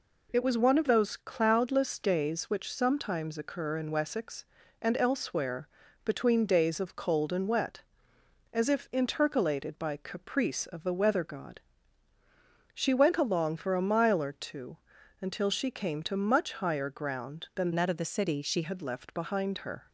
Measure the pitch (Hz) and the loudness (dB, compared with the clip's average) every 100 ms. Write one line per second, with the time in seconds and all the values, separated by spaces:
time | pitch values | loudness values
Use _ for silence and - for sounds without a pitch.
0 | _ _ _ 240 254 233 247 277 302 233 | _ _ _ 0 2 4 4 4 6 4
1 | 208 - - - 220 226 247 269 269 - | 4 -4 -14 0 4 4 2 0 0 -2
2 | 202 170 147 165 - 202 - - 247 285 | 0 2 0 -4 -4 -4 -4 -2 0 0
3 | - 170 160 156 - - 156 160 156 156 | -2 -4 -4 -6 -8 -6 -4 -4 0 -2
4 | 151 220 226 - - _ - _ 226 233 | -2 -6 -8 -16 -18 _ -20 _ -2 2
5 | 247 269 - 165 131 127 151 _ - _ | 2 0 -2 -2 -2 -4 -10 _ -20 _
6 | - 214 240 233 214 180 160 160 185 - | -4 2 4 4 4 4 4 0 -6 -4
7 | - 156 151 180 190 226 147 - _ _ | 0 0 0 -2 0 0 -2 -8 _ _
8 | _ _ _ _ _ 226 233 277 - 254 | _ _ _ _ _ -2 2 0 0 -2
9 | 254 - 294 285 170 143 139 151 160 147 | 0 2 2 2 0 0 -4 -4 -4 -4
10 | - 170 - 277 202 - - 170 175 180 | -8 -12 -4 0 0 -2 -8 -4 -4 2
11 | 214 202 160 139 135 - _ _ _ _ | 4 2 -4 -8 -12 -18 _ _ _ _
12 | _ _ _ _ _ _ _ - - 254 | _ _ _ _ _ _ _ -4 0 6
13 | 294 - 247 180 156 160 190 185 190 220 | 6 6 2 2 0 0 0 0 2 4
14 | 226 185 143 - - 147 127 156 _ - | 4 4 0 -6 -12 -10 -10 -14 _ -20
15 | - _ 190 - 202 - 262 - 185 151 | -20 _ -8 -2 -2 0 -4 -4 -4 -4
16 | 160 196 202 269 - - 180 151 139 - | -2 -2 2 2 0 -4 -2 -2 -4 -4
17 | 147 131 123 156 - - 180 170 180 170 | -4 -4 -6 -12 -10 -2 0 0 0 -2
18 | 160 - 185 143 - 175 160 185 139 123 | -4 -2 0 -2 -2 -2 -2 -6 -6 -8
19 | - 175 165 196 196 190 - - _ | -8 -8 -4 -2 -2 -4 -8 -10 _